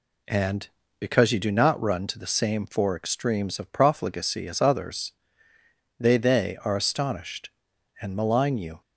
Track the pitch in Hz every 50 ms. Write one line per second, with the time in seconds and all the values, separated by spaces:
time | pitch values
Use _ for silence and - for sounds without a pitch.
0 | _ _ _ _ _ - 107 101 95 95 101 101 - - _ _ _ _ _ _
1 | 104 - - - 120 104 120 98 90 107 101 110 123 156 147 - 113 107 92 87
2 | 98 - - 104 98 - - - 117 107 107 107 98 - - - 101 98 90 82
3 | - - - - - 123 110 101 101 95 - - 98 _ - - 131 147 151 -
4 | - 98 - 87 85 - - 98 92 87 85 - 123 139 135 120 87 85 - -
5 | - - _ _ _ _ _ _ _ _ _ _ _ _ _ _ _ _ _ _
6 | 120 120 123 120 110 123 131 117 95 92 90 - - 110 101 101 - - - -
7 | 139 139 110 82 - - - - - - _ _ _ _ _ _ _ _ _ -
8 | - 98 92 101 110 110 113 123 135 143 139 110 87 80 82 87 _ _ _